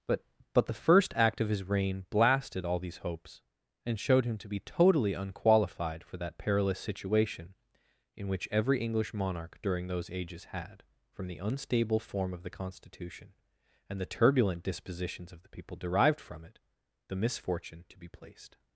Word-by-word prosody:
But - - 0 0.3
but - - +5
the - - -4
first 190 +4 +6
act 115 -1 +4
of 110 - +1
his 105 -2 -1
reign 95 -1 -1
blasted 115 -4 +3
all 90 +1 0
these 90 -1 -8
hopes, 85 -1 -8 0.4
and 115 -3 -2
showed 130 +1 +4
him 115 -2 -2
to 100 - -13
be 100 -1 -3
totally 155 - +4
unqualified 95 -4 +2
for 90 - -12
that 85 -1 -7
perilous 100 -2 +1
situation 100 -3 -1 0.6
in 100 - -7
which 95 -2 -3
every 110 +6 +2
English 115 -1 -1
monarch 95 -5 -4
during 90 -4 -2
those 90 -1 -4
ages 90 -1 -7
had, - - -10 0.3
from 95 - -8
the 90 -3 -9
unstable 115 0 0
form 95 -4 -4
of 90 0 -11
the 90 - -7
constitution, 90 -2 -11 0.6
and 100 -1 -6
the - - -1
turbulent 115 -6 +3
dispositions 90 -1 -6
of 85 -1 -17
the - - -30
people - - -13
derived 120 - +3
from 80 -2 -14
it, 80 - -21 0.5
the 95 - -6
misfortune 90 -5 -3
to - - -22
be 85 -2 -16
placed. - - -19
95 Hz, 175 wpm, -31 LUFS, 90-110 Hz, 0.6 s, first